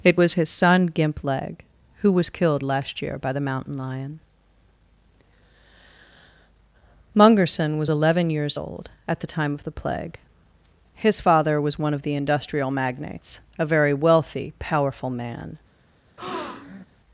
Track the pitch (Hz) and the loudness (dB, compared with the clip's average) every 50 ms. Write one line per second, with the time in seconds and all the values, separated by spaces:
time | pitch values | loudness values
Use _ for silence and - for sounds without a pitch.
0 | - 180 175 180 175 175 - 180 160 - - - 185 175 180 185 185 165 160 170 | 4 4 4 6 4 4 4 2 2 2 2 4 6 6 6 4 4 2 2 0
1 | 156 151 147 - - 143 135 135 - - 165 - - _ _ _ _ _ _ - | 0 0 -2 -4 -4 -4 -4 -4 -6 -8 -12 -16 -20 _ _ _ _ _ _ 0
2 | - 202 185 180 170 - - - 180 165 147 139 135 135 135 135 139 - - - | 0 2 2 4 2 0 0 0 0 0 2 0 -2 -2 -2 -2 -4 -6 -10 -8
3 | 143 143 143 139 - 135 135 143 143 139 131 131 - - 143 135 131 131 131 131 | -8 -8 -8 -6 -6 -4 -4 -2 -2 -2 -4 -4 -6 -8 -8 -8 -8 -8 -8 -8
4 | 135 139 151 160 _ _ _ _ _ _ _ _ _ _ _ _ _ _ _ _ | -8 -10 -12 -16 _ _ _ _ _ _ _ _ _ _ _ _ _ _ _ _
5 | _ _ _ _ _ _ _ _ _ _ _ _ _ _ _ _ - - _ _ | _ _ _ _ _ _ _ _ _ _ _ _ _ _ _ _ -20 -20 _ _
6 | - _ _ - - _ _ _ _ _ _ _ _ _ _ _ _ _ _ _ | -20 _ _ -20 -20 _ _ _ _ _ _ _ _ _ _ _ _ _ _ _
7 | _ _ _ 208 208 220 233 202 180 156 - - 160 151 151 151 156 147 156 147 | _ _ _ 6 8 8 8 6 4 2 2 0 0 0 0 0 0 0 2 2
8 | 151 160 170 180 170 165 156 151 147 147 - - 151 - - - - - - _ | 2 2 2 2 0 0 0 -2 -2 -4 -4 -6 -8 -8 -12 -14 -14 -16 -20 _
9 | _ - 165 - - - - 170 151 143 143 147 - 156 - - - 143 - - | _ -6 -6 -6 -6 -8 -4 -4 -2 -2 -4 -6 -8 -12 -12 -8 -6 -6 -6 -6
10 | - - - - _ _ _ _ _ _ _ _ _ _ _ _ _ _ _ - | -8 -10 -14 -18 _ _ _ _ _ _ _ _ _ _ _ _ _ _ _ 0
11 | - 220 202 - - 190 165 156 151 156 151 151 147 151 147 - 151 151 147 143 | 0 0 0 2 2 4 4 4 4 2 0 0 0 -2 -2 -2 -2 -2 -2 -2
12 | 143 151 147 143 143 143 147 139 - - - 147 135 131 139 135 131 127 127 135 | -4 -4 -4 -2 0 0 -2 -2 -2 -4 -4 -4 -2 -2 -2 -2 -4 -4 -6 -6
13 | 147 - - - _ - - - - _ _ - 165 151 160 156 151 143 143 139 | -10 -12 -12 -12 _ -12 -14 -14 -16 _ _ -6 -2 0 2 2 4 2 2 2
14 | 151 165 165 165 147 - - 135 107 - - _ - - 165 147 143 135 135 - | 4 6 6 6 4 0 -8 -8 -8 -8 -12 _ -6 -2 0 0 0 -2 -4 -6
15 | - 127 127 120 120 120 117 - - 160 160 - _ _ _ _ _ _ _ _ | -8 -6 -6 -6 -6 -8 -10 -10 -12 -14 -14 -18 _ _ _ _ _ _ _ _
16 | _ _ _ - - 359 349 320 302 269 269 - 285 - 190 196 185 _ _ _ | _ _ _ -14 -12 -10 -10 -10 -10 -12 -14 -16 -18 -20 -20 -20 -20 _ _ _
17 | _ _ | _ _